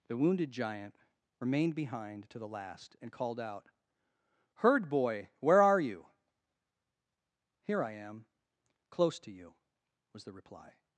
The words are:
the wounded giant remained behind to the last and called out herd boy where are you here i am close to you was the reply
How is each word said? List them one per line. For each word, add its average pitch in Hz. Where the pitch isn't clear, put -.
the 117
wounded 160
giant 110
remained 147
behind 113
to 120
the 110
last 98
and 120
called 120
out 107
herd 226
boy 123
where 175
are 196
you 104
here 202
i 110
am 107
close 170
to -
you 90
was 107
the 104
reply 92